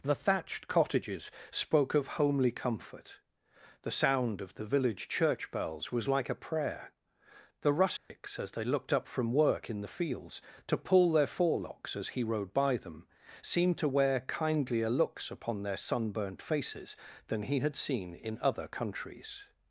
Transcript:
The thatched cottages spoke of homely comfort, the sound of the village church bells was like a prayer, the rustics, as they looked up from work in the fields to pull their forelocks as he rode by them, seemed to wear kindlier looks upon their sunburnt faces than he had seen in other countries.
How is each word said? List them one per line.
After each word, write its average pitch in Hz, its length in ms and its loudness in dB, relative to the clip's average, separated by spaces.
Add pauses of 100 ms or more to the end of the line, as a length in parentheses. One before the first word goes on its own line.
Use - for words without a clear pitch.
The 143 120 2
thatched - 520 -2
cottages 104 600 2 (220)
spoke - 420 2
of 143 240 2
homely 143 320 4
comfort, - 680 -6 (640)
the - 80 -4
sound 127 500 2
of 95 140 -10
the - 100 -6
village 123 420 0
church - 440 0
bells 82 400 -4
was 120 160 0
like 135 200 2
a 131 60 -2
prayer, 139 600 -4 (680)
the 147 120 4
rustics, - 680 -2
as 101 120 -4
they 110 140 -4
looked 127 260 0
up 135 140 2
from 117 260 0
work 135 380 4
in 107 120 -4
the 101 140 -8
fields 101 460 -6 (240)
to 151 120 0
pull 180 340 4
their 151 160 4
forelocks 135 680 -2
as 101 140 -4
he 127 140 -2
rode 107 280 0
by 139 260 4
them, 82 300 -10 (360)
seemed 180 340 2
to 151 120 2
wear 135 320 4
kindlier 131 680 0
looks 147 400 0
upon 104 320 -4
their 101 160 -2
sunburnt 107 640 -2
faces - 540 -4 (320)
than 107 160 -2
he 135 160 0
had 147 160 -2
seen 92 400 -4
in 110 260 -8
other 131 260 0
countries. - 760 -6 (260)